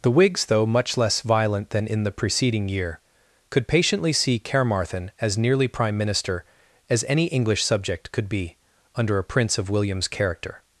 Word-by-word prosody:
The 125 - +3
Whigs, 180 +8 +5
though 110 0 +3
much 120 +4 +1
less 115 -5 +2
violent 110 -2 +1
than 105 0 -2
in 110 -1 -2
the 100 - -2
preceding 110 0 0
year, 90 -4 -4 0.5
could 135 -4 0
patiently 165 +1 +3
see 125 -3 +3
Caermarthen 100 -7 -1
as 110 -2 -1
nearly 130 +3 +3
prime 115 -4 -2
minister 100 -3 -1 0.5
as 115 -2 +2
any 150 +5 +3
English 120 - +1
subject 105 -4 -2
could 120 -5 -3
be 90 -4 -6 0.4
under 110 -4 0
a 95 - -1
prince 115 +3 +1
of 100 -4 -4
William's 100 -3 0
character. - - -4
110 Hz, 170 wpm, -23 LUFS, 100-125 Hz, 0.5 s, Whigs